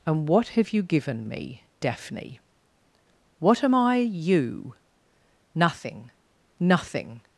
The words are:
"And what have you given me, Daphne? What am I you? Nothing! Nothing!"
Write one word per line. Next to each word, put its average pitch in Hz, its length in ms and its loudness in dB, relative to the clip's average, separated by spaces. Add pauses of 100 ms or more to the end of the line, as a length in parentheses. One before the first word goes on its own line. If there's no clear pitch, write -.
"And 156 220 0
what 196 220 4
have - 240 0
you 208 100 0
given 131 440 -2
me, - 360 -12 (160)
Daphne? - 600 -8 (1000)
What 208 240 4
am 262 120 4
I 247 220 2
you? 170 760 0 (760)
Nothing! 131 580 -2 (480)
Nothing!" 147 600 0 (160)